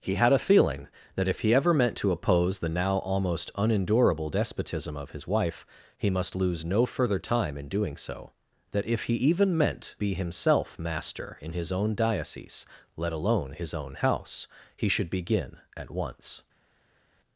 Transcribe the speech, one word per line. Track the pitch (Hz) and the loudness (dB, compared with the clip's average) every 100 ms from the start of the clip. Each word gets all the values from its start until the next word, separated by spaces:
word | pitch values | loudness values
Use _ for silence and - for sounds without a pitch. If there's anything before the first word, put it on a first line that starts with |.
He | - | -2
had | 95 120 | 2 4
a | 131 | 4
feeling | - 196 90 69 71 - - | 6 6 6 0 -10 -20 -8
that | - 95 | -2 0
if | - | 2
he | 110 | 4
ever | 123 160 | 4 4
meant | 156 120 - | 4 2 2
to | 101 | 0
oppose | 87 - 90 90 95 | 0 4 4 4 0
the | 82 | -2
now | 82 95 98 | 0 2 0
almost | - 98 95 82 - | 0 0 0 -2 -4
unendurable | - 110 107 92 113 117 76 78 | 0 2 2 2 4 4 4 0
despotism | 92 113 - - 80 78 73 | 0 -2 -4 -4 -4 -4 -8
of | 71 | -8
his | 87 - | -10 -2
wife, | 107 87 - - - - _ | 0 0 -4 -20 -20 -20 _
he | 104 | 0
must | 92 92 92 | 0 -2 0
lose | 92 85 | 0 0
no | 80 101 | 0 0
further | 123 - 123 95 | 0 0 0 0
time | - 120 82 71 | 0 -2 0 -4
in | 71 | -4
doing | 98 92 71 | -2 -2 -4
so; | - 65 - _ _ _ _ | -8 -10 -12 _ _ _ _
that | 101 104 | -4 -2
if | 117 | -4
he | - | 0
even | 117 131 170 196 160 | 2 2 4 2 2
meant | 113 65 - | 0 0 -12
be | - 104 | -4 -2
himself | 85 87 - 156 131 - - | 0 -2 0 2 2 0 -6
master | 82 80 - - - - | -4 -4 -6 -8 -10 -10
in | 80 | -6
his | 85 85 | -4 -2
own | 92 107 | 0 0
diocese, | 104 113 95 - - - - - - _ | 0 0 0 -4 -8 -8 -10 -10 -20 _
let | - 85 | -4 -4
alone | 80 92 110 69 | 0 2 2 0
his | 73 82 | -6 -6
own | 80 71 | -4 -6
house, | 69 131 85 - - - - - _ | -2 0 0 -4 -10 -10 -16 -20 _
he | 104 | 0
should | - 85 | 0 -2
begin | 95 87 107 67 - _ | -4 0 -2 -2 -12 _
at | - 71 | -14 -8
once. | 87 80 - - - _ _ _ _ _ _ _ _ _ | -4 -4 -6 -12 -12 _ _ _ _ _ _ _ _ _